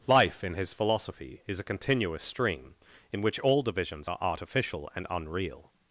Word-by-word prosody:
Life, 130 -5 +7
in 90 -3 -3
his 95 -2 -1
philosophy, 110 +1 -1
is 100 -1 -4
a - - -5
continuous 100 - 0
stream, 65 0 -1 0.4
in 100 - -3
which 110 0 +2
all 135 +1 +6
divisions 85 - -3
are - - -3
artificial - - -1
and - - -5
unreal. 90 +1 -5
100 Hz, 165 wpm, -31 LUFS, 85-110 Hz, 0.4 s, Life